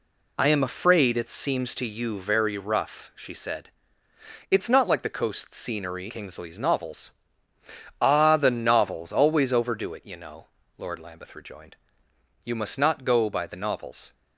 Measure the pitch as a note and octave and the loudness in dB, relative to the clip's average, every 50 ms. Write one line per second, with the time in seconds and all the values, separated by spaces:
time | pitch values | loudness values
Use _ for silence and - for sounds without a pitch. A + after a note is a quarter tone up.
0 | _ _ _ _ _ _ _ - C3 D3 D3+ D3 C3+ B2 - - - F3+ F3+ F3 | _ _ _ _ _ _ _ 0 2 2 4 2 2 -2 -4 0 4 4 6 6
1 | C#3 A#2+ A2+ A#2 A#2 - - - - C#3+ C3+ B2+ B2+ B2 - - B2+ A2 G#2 A2+ | 6 4 2 0 -2 -4 -8 -6 -4 -2 -2 -2 -2 -4 -4 -6 -6 -6 -4 -4
2 | A#2+ A#2 G#2+ G2 F#2 G2+ G#2 A2 A2 G#2+ G#2 G2+ F#2+ G2+ G#2+ G2 D#2+ - - - | -4 -4 -4 -4 -2 0 2 2 2 0 -2 -4 -2 0 0 0 0 -4 -12 -20
3 | - - _ - - - F2 - - - E2 D#2 - - _ _ _ _ _ _ | -20 -20 _ -18 -14 -14 -12 -10 -6 -6 -6 -8 -8 -16 _ _ _ _ _ _
4 | _ _ _ _ - - - - - _ F#3+ F#3+ - - B3 C4+ A#3+ E3+ D#3+ - | _ _ _ _ -20 -20 -20 -20 -2 _ 0 0 4 4 4 4 6 4 0 0
5 | - - - - B2 A2 G2+ - - - - - - - A2 G#2 F#2 F2+ F2+ F#2 | 0 -6 -2 -2 -2 -2 -2 -6 -12 -12 -14 -10 -6 -6 -4 -4 -4 -4 -6 -6
6 | F#2 G#2+ - A2 G#2 F#2+ F2+ - F2 E2 E2 F#2+ B2 D#3+ E3 - E2 D#2+ D#2 - | -8 -8 -10 -10 -10 -10 -10 -10 -10 -10 -8 -4 0 0 0 0 -2 -10 -10 -12
7 | - - _ _ _ _ _ _ _ _ _ _ _ - - - - - - _ | -14 -16 _ _ _ _ _ _ _ _ _ _ _ -20 -20 -18 -20 -20 -4 _
8 | - C3 C#3+ D3+ D#3 D#3 D#3 D3+ C#3+ C3 B2 A#2 A2+ A#2 A#2+ A#2 G#2 F#2+ F2+ E2 | 4 4 6 6 6 6 6 6 4 2 2 4 2 4 6 6 4 2 -2 -8
9 | E2+ - G#2 A#2 C#3+ D#3 D#3 D#3 C#3 B2 B2+ A#2+ A#2 B2 A2+ G#2 A2 F2+ E2 E2 | -8 -2 2 4 4 4 4 2 2 4 2 2 2 0 -2 -4 -4 -6 -6 -10
10 | _ G#2 F#2 E2+ E2+ D#2 D#2 D#2+ - _ _ _ _ _ _ - G2 F2+ F2 E2 | _ -14 -12 -12 -12 -14 -14 -14 -18 _ _ _ _ _ _ -10 -6 -6 -6 -8
11 | E2 E2+ E2 E2 E2 - - D#2 D2+ - - D2 D#2 - - _ _ _ _ _ | -8 -16 -14 -16 -18 -16 -16 -16 -14 -14 -16 -16 -16 -20 -20 _ _ _ _ _
12 | _ _ _ _ _ _ _ _ _ A#2 A#2+ A2+ G#2+ - - C3+ C#3 D#3 D#3+ - | _ _ _ _ _ _ _ _ _ -6 -4 -4 -4 -4 0 2 2 2 2 0
13 | C3 B2+ B2 A#2 A2+ G#2+ F#2+ F2+ F2 E2+ F2+ F2+ G2 G#2+ G2 - D#2+ C2+ - - | 2 2 4 4 4 2 0 -4 -4 -4 -6 -6 -4 -4 -4 -4 -6 -12 -12 -14
14 | - - _ _ _ _ _ | -18 -18 _ _ _ _ _